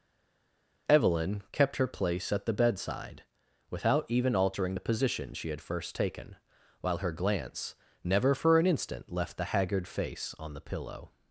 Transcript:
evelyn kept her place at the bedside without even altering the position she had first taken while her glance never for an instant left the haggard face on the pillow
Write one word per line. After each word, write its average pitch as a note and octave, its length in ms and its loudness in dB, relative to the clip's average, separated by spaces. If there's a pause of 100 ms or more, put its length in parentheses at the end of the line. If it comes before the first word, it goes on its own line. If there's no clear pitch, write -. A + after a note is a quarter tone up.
(880)
evelyn G2+ 600 4
kept - 260 2
her C3 120 2
place F2+ 420 -2
at G2+ 160 0
the A2 60 0
bedside G2+ 720 -2 (480)
without A#2 380 0
even A#2+ 280 2
altering F#2+ 400 2
the F#2 60 -2
position A2 540 -2
she - 140 -8
had D2+ 140 -4
first - 340 -6
taken F2+ 400 -4 (460)
while F2 160 0
her E2+ 160 -2
glance E2+ 600 -4 (280)
never G#2 300 4
for E3 260 4
an E3+ 60 2
instant C3+ 440 -2
left F2 280 -2
the F2 80 -2
haggard F#2+ 420 0
face - 540 -6
on D#2 140 -8
the C#2+ 80 -10
pillow A#1+ 500 -8 (180)